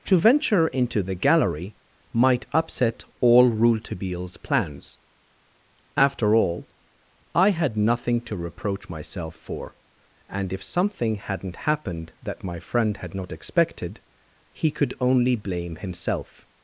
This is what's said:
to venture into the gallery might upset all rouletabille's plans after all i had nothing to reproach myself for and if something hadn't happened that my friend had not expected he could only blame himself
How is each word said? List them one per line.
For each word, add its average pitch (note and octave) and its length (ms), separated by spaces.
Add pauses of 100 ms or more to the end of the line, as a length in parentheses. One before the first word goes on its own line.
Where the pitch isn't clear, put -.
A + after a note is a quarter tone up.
to F#3+ 120
venture G3 520
into A#2+ 340
the F#2 140
gallery G2+ 600 (360)
might B2 400
upset - 520 (160)
all B2 280
rouletabille's G#2 880
plans D#2+ 600 (1000)
after B2+ 380
all G#2 340 (680)
i F#3+ 160
had D#3+ 280
nothing A#2 440
to A2 140
reproach F2+ 540
myself D#2+ 460
for - 400 (520)
and G2 240
if - 120
something B2 520
hadn't F#2+ 420
happened F2 640
that F#2+ 220
my F2 160
friend A2 380
had E2+ 160
not F#2+ 180
expected - 680 (520)
he D#3 200
could C3 280
only B2+ 360
blame F2 400
himself F2+ 680 (180)